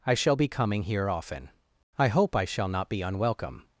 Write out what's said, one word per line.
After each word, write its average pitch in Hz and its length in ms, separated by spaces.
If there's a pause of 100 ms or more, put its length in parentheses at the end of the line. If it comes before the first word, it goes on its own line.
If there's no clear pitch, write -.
I 127 120
shall 139 200
be 143 120
coming 104 360
here 98 280
often. 78 380 (500)
I 139 80
hope 165 280
I 98 100
shall 98 220
not 92 220
be 98 140
unwelcome." 95 640 (120)